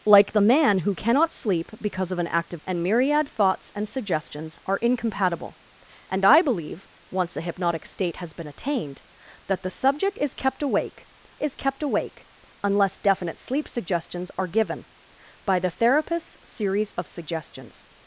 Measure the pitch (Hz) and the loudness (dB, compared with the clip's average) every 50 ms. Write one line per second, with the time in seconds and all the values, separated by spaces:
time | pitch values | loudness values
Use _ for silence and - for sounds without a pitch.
0 | _ 214 208 202 202 - - 214 202 208 254 311 311 226 196 190 151 208 190 - | _ 8 8 8 8 6 4 4 6 6 6 6 4 4 4 2 2 0 -2 0
1 | - 226 240 277 330 - - - - 220 185 165 165 - - - - 208 - 185 | 0 2 4 4 2 2 0 -4 -2 0 0 0 -2 -6 -10 -6 -6 -4 -2 -2
2 | 190 170 185 170 170 - - 170 165 - - 156 - - 185 170 170 180 214 240 | -2 -2 -2 -2 -2 0 -2 -2 -2 -4 -12 -10 -6 -4 -2 0 0 2 2 2
3 | 262 285 294 302 302 269 - - 202 190 - - - - - 202 214 - - 269 | 2 2 2 0 0 -2 0 2 2 2 2 0 -4 -8 -4 -4 -6 -4 -4 -6
4 | 214 - 175 156 - - - 151 156 160 - - - - 196 - - 240 247 - | -2 -2 -2 -2 -2 -6 -8 -8 -6 -8 -8 -10 -4 -4 -2 0 2 0 0 2
5 | - 226 - - 202 180 170 156 131 - - _ - - - - - - - - | 0 -4 -2 0 -2 -2 -2 -4 -8 -12 -12 _ -20 -20 -20 -20 -20 -20 -20 -20
6 | - - 190 190 180 196 247 330 330 302 226 175 151 143 147 190 - - - - | -8 -4 -2 2 4 6 6 6 6 2 0 -2 -4 -6 -10 -10 -12 -20 -20 -20
7 | - _ - 185 180 165 - 156 165 175 156 - 180 170 165 160 - - - - | -16 _ -2 -2 -2 -2 -4 -4 -4 -4 -4 0 0 0 0 -2 -4 -8 -4 -2
8 | 190 175 - - 180 160 - - 160 147 - - - 269 302 240 160 143 139 - | -4 -4 -4 -6 -10 -10 -8 -10 -10 -10 -10 -8 -4 -2 -2 -2 -2 -4 -8 -12
9 | - - - - - - - - - - 190 - - 185 - - - 262 285 302 | -16 -20 -20 -20 -20 -20 -20 -20 -4 -4 -4 -2 -2 -6 -4 0 0 0 2 2
10 | 392 392 - - 302 262 - - - 262 - - 302 277 214 170 135 - - - | -2 -2 0 -2 -4 -4 -4 -2 -4 -4 -2 -2 -2 0 0 0 0 -2 -10 -16
11 | - - - - - - - - 311 285 - - - 269 - - 311 285 226 175 | -20 -20 -20 -20 -20 -20 -6 -4 -4 -4 -4 -2 -4 -4 -2 -2 -4 0 0 0
12 | 135 - - - - - - - - - - - - 202 196 202 196 190 - - | -2 -2 -10 -16 -20 -20 -20 -20 -20 -20 -12 -4 -2 0 2 2 2 2 0 0
13 | - 202 190 - 190 170 - - - - 254 294 - - - 247 180 - 190 170 | 2 2 2 2 -2 -6 -6 -8 -6 -2 -2 -2 -2 -2 -6 -6 -2 0 -2 -2
14 | - - - 175 180 175 - - 185 170 165 220 214 165 156 123 - - - - | -2 -4 -6 -6 -6 -6 -4 -4 -4 0 2 0 0 0 -2 -8 -8 -16 -20 -20
15 | - - - - - - - - - - 190 180 170 185 - - 226 233 262 302 | -20 -20 -20 -20 -20 -20 -20 -6 -2 0 0 2 0 -2 0 2 2 4 4 2
16 | 311 - 339 339 - - - - - - - - 214 190 190 208 214 208 - - | 2 0 -4 -4 -4 -8 -20 -14 -10 -8 -4 -2 -2 0 0 0 -2 -2 -4 -8
17 | 175 - - - 160 - 165 160 156 - - 135 127 110 - - - - - - | -8 -6 -8 -10 -6 -6 -6 -6 -6 -8 -12 -12 -12 -10 -10 -10 -10 -12 -20 -20
18 | - | -20